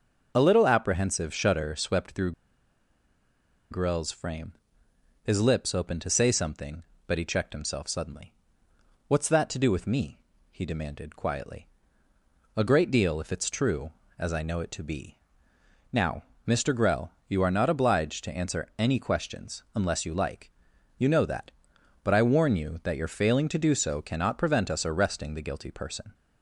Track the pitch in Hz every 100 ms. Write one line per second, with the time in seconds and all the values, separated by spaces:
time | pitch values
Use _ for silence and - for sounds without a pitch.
0 | _ _ _ 123 151 220 185 113 - 87
1 | 95 - 80 - 110 82 76 78 - 95
2 | - - 90 82 _ _ _ _ _ _
3 | _ _ _ _ _ _ _ 92 90 85
4 | 78 - 87 80 82 - _ _ _ _
5 | _ _ - 101 117 117 - 92 85 85
6 | 85 - 123 117 82 73 71 80 - _
7 | - 85 82 95 - 76 73 67 - -
8 | 78 73 - _ _ _ _ _ _ _
9 | _ 143 - 156 - 127 131 90 - 135
10 | 73 - _ _ _ - 82 80 73 71
11 | 76 - 90 71 - - - _ _ _
12 | _ _ _ _ _ - 104 143 175 127
13 | 92 78 - 92 - - 131 73 73 _
14 | _ - 87 82 80 85 82 - 78 76
15 | - _ _ _ _ _ _ _ _ 123
16 | 87 - _ _ - 117 - 120 107 69
17 | 82 _ _ 98 92 95 135 151 127 92
18 | 78 - - 85 90 85 - - 117 131
19 | - 85 - 85 - - _ 110 90 82
20 | 82 82 78 - - _ _ _ _ _
21 | 127 160 85 62 - _ _ _ _ _
22 | - 104 117 143 160 92 76 82 92 73
23 | 80 - 107 127 151 165 156 143 80 73
24 | - 80 92 - 165 139 90 92 82 80
25 | 98 - 76 78 73 69 - - 78 -
26 | - _ _ _